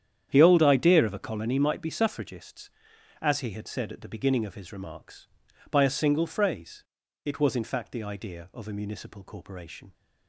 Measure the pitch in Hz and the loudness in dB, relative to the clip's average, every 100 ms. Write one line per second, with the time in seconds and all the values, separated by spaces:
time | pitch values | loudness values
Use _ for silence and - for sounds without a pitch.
0 | _ _ _ 135 170 175 151 135 165 180 | _ _ _ 8 8 8 6 6 6 6
1 | 110 98 - 110 113 135 147 - 165 - | 4 -2 -6 -4 -2 0 0 0 -6 -2
2 | 220 - 101 90 - - - _ _ _ | -2 -2 -10 -12 -16 -20 -20 _ _ _
3 | _ _ 151 139 120 101 101 - 110 - | _ _ -2 -2 -4 -8 -8 -6 -6 -8
4 | 98 104 135 131 104 107 90 98 90 80 | -12 -2 0 0 -2 -8 -12 -10 -10 -12
5 | - - _ _ _ _ - 143 139 - | -16 -20 _ _ _ _ 0 2 2 2
6 | 151 147 165 - 202 101 85 - _ _ | 2 2 0 0 0 -2 -12 -20 _ _
7 | _ _ 147 139 147 123 107 127 - 120 | _ _ -8 0 0 0 -2 -4 -6 -8
8 | 104 101 104 85 85 123 104 101 101 101 | -6 -8 -8 -10 -12 -12 -8 -6 -6 -8
9 | 98 104 92 101 - 92 85 - 92 _ | -10 -16 -14 -14 -12 -12 -12 -16 -18 _
10 | _ _ | _ _